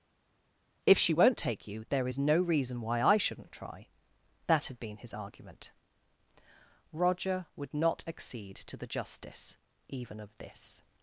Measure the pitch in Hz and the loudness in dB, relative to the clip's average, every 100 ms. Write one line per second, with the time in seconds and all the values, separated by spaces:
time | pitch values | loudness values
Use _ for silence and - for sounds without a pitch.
0 | _ _ _ _ _ _ _ _ - 190 | _ _ _ _ _ _ _ _ 6 6
1 | - 151 220 233 147 107 - 107 - 139 | 6 6 6 6 -2 -4 -6 -10 -2 0
2 | 127 127 143 160 175 160 123 123 113 120 | 0 2 4 4 4 2 2 -2 -2 2
3 | 135 208 - 104 101 - - 90 - _ | 4 4 2 -4 -14 -12 -10 -12 -16 _
4 | _ _ _ _ - 156 - 127 110 104 | _ _ _ _ 0 2 2 -4 -8 -6
5 | 113 107 101 - 101 - - _ _ _ | -6 -4 -6 -12 -16 -14 -16 _ _ _
6 | _ _ _ - _ - - _ _ 151 | _ _ _ -20 _ -20 -20 _ _ 2
7 | 175 185 190 185 175 - 143 147 160 - | 2 2 -2 -2 -4 -10 -4 2 2 0
8 | - - - 117 98 95 - 117 120 127 | -6 -2 -2 -2 -6 -8 -8 -8 -4 -4
9 | - - - - - - _ _ - 131 | -4 -8 -8 -6 -6 -8 _ _ -10 -8
10 | 120 107 104 - - - - - _ _ | -6 -8 -12 -12 -12 -10 -10 -10 _ _